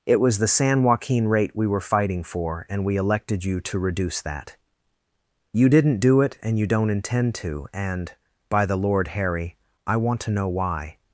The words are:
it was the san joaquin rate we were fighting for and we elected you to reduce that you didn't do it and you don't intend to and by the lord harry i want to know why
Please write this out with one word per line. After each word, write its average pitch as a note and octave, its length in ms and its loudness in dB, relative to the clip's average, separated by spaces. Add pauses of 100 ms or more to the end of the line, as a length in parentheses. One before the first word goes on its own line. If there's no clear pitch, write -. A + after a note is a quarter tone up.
it A2+ 140 4
was A2+ 200 2
the A2 80 2
san C3+ 360 2
joaquin A#2+ 440 2
rate G#2+ 260 2
we G#2+ 140 0
were G2+ 120 0
fighting F#2+ 440 0
for E2 460 -6
and G2 140 -4
we G2 120 0
elected G2 480 -2
you F#2 180 -2
to - 160 -6
reduce F2+ 440 -2
that D2 360 -12 (960)
you B2+ 160 4
didn't C#3+ 320 4
do C3 220 6
it C#3 200 -2
and A2 160 -2
you G#2+ 80 2
don't A2 240 0
intend A#2+ 460 -2
to D2 380 -8
and F#2 380 -6 (360)
by G#2 180 2
the F#2+ 100 -2
lord G2 320 0
harry F2 500 -4 (280)
i G#2+ 120 0
want A#2 240 -2
to - 80 -6
know G2+ 180 0
why F2 520 -4 (140)